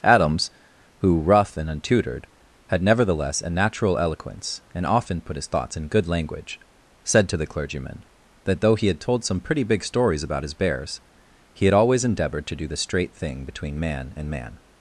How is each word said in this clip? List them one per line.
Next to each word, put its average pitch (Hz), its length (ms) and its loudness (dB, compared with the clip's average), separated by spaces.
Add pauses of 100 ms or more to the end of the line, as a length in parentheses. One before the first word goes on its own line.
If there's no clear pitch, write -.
Adams, 85 460 6 (500)
who, 87 200 4
rough 98 380 4
and 78 120 -4
untutored, 73 580 -2 (400)
had 87 140 0
nevertheless, 92 600 2
a - 80 -8
natural 95 500 0
eloquence, - 640 -6 (120)
and 87 120 -4
often 87 360 0
put - 140 -10
his 71 120 -8
thoughts 76 300 -4
in 78 120 -8
good 101 180 0
language, 82 520 -6 (440)
said 107 260 4
to - 80 -2
the 78 100 -2
clergyman, 71 580 -8 (400)
that 95 160 0
though 110 140 6
he 104 120 0
had 87 120 0
told 123 240 -2
some 92 160 -2
pretty 151 240 -2
big 107 200 0
stories 98 400 0
about 71 200 -4
his 76 120 -10
bears, 71 460 -2 (520)
he 98 140 2
had 95 80 6
always 120 320 4
endeavored 78 420 -2
to - 80 -8
do 78 120 -6
the 73 100 -6
straight - 360 -2
thing 67 300 -8
between 71 360 -8
man 73 360 -4
and 76 140 -8
man. 64 300 -10 (220)